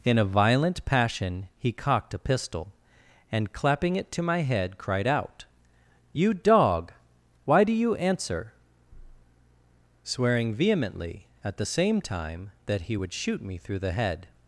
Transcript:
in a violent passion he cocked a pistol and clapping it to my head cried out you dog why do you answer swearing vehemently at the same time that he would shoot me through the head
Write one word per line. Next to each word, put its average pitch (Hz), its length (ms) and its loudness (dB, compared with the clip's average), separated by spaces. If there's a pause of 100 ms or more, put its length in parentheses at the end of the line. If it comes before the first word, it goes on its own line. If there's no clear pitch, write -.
in 120 140 4
a 110 80 4
violent 117 580 2
passion 98 640 0 (100)
he 120 140 0
cocked - 420 -2
a 92 60 -8
pistol 101 540 -4 (580)
and 107 220 -2
clapping 147 420 0
it 196 180 -6
to 175 100 -4
my 170 180 0
head 101 360 -2
cried 98 280 -4
out 131 400 -2 (680)
you 196 220 2
dog 151 580 4 (540)
why 165 180 6
do 208 80 2
you 226 240 0
answer 110 580 -4 (1500)
swearing 120 520 0
vehemently 113 720 -2 (160)
at 101 140 -6
the 104 80 -2
same 202 360 0
time 85 500 -8 (140)
that 101 180 -2
he 107 140 -4
would 95 180 -4
shoot - 300 -4
me 92 160 -8
through 98 220 -6
the 92 120 -2
head 92 360 -4 (200)